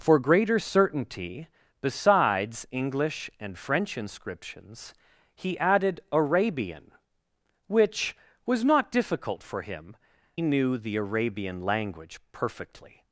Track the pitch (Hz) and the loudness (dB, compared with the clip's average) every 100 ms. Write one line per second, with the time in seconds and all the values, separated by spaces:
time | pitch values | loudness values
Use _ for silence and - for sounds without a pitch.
0 | - 156 127 175 220 226 - 190 196 147 | 6 4 6 4 4 0 2 2 2 0
1 | 117 - 87 101 165 _ _ _ 135 - | -6 -8 -10 -10 -16 _ _ _ -6 2
2 | 208 196 123 98 107 113 - 127 135 139 | 4 6 6 2 -2 -8 -8 -6 -4 -2
3 | 151 - - _ 104 90 - 147 202 - | -2 -4 -14 _ -12 -10 -2 -2 -2 -6
4 | 104 - - 90 - 92 92 113 - - | -8 -10 -12 -12 -14 -18 -18 -18 -18 -20
5 | _ _ _ _ 185 170 175 196 190 165 | _ _ _ _ -6 -2 2 4 2 -4
6 | _ 151 147 175 220 147 95 78 - _ | _ 0 2 2 2 -2 -6 -8 -18 _
7 | _ _ _ _ _ _ _ 220 208 - | _ _ _ _ _ _ _ 2 4 2
8 | - - _ _ - 247 254 302 - 247 | -6 -8 _ _ -2 0 4 4 4 -2
9 | - 165 - 95 - 101 104 82 82 - | 0 -4 -4 -6 -6 -8 -6 -10 -12 -20
10 | _ _ _ - 165 139 131 127 110 107 | _ _ _ -2 2 2 2 0 -2 -4
11 | 101 110 117 104 95 90 92 107 104 82 | -2 0 -2 -2 -6 -4 -2 0 -2 -8
12 | 80 - _ - 120 - - - 131 _ | -16 -20 _ -6 -6 -6 -16 -16 -20 _
13 | _ | _